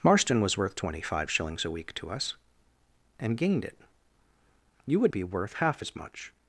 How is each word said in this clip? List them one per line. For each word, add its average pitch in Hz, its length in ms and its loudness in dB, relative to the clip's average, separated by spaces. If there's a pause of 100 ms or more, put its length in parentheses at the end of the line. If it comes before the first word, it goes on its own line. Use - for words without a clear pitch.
"Marston 165 380 6
was 98 160 2
worth 95 160 0
twenty 80 280 -4
five 78 280 -4
shillings 80 340 -2
a 82 60 -2
week 82 240 -8
to - 160 -10
us: - 260 -6 (840)
and 113 180 -2
gained 175 260 0
it. - 140 -12 (1080)
You 156 120 2
would 220 140 4
be 95 120 -2
worth 90 300 -4
half - 300 0
as - 160 -10
much." - 340 -14 (180)